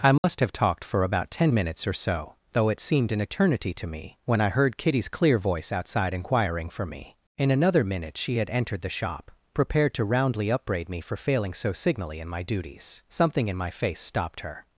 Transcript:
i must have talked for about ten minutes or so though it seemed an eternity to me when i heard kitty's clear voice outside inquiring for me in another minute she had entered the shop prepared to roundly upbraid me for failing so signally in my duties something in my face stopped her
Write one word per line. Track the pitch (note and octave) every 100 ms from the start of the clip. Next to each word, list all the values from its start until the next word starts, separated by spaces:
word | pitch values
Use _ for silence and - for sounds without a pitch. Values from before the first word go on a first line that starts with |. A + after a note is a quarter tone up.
i | C#3
must | C#3 F3 -
have | A2
talked | - G#2 E2+
for | - G2+
about | F#2 F#2+ -
ten | - E3
minutes | A#2 E2+ D#2+
or | -
so | - - E2+ D2+ - _
though | A#2+ A2
it | G#2+
seemed | - D3 A#2
an | G#2
eternity | G#2 - G3 B2 F#2+
to | - F2
me | D#2 E2+ _
when | - A2+
i | G#2
heard | A#2 C#3 -
kitty's | E3+ C3+ -
clear | - E3 A#2
voice | F#2+ E2+ -
outside | F#2+ - A2+ F#2
inquiring | F2+ F2+ B2+ F#2+ E2+ E2+
for | - F#2
me | C#2 - _ _ -
in | C#3
another | C3+ F3 E3+
minute | G2 F#2+ D#2+ -
she | - A#2
had | G#2+
entered | B2 A#2+ F#2+
the | F#2
shop | - G2 D#2 - - _
prepared | - C#3 D#3 D3
to | -
roundly | G#2 B2 C3+ G#2+ G#2
upbraid | A#2+ - F#2 E2+
me | F2
for | - G2+
failing | - C3 G2
so | - G#2+
signally | F#2 F3+ C#3 E2 D#2
in | E2
my | E2+
duties | F2+ G#2 E2 - - - _
something | - E3 D3+ G#2+
in | F#2
my | F2
face | - A2 F#2+
stopped | - - E2 -
her | F2 - _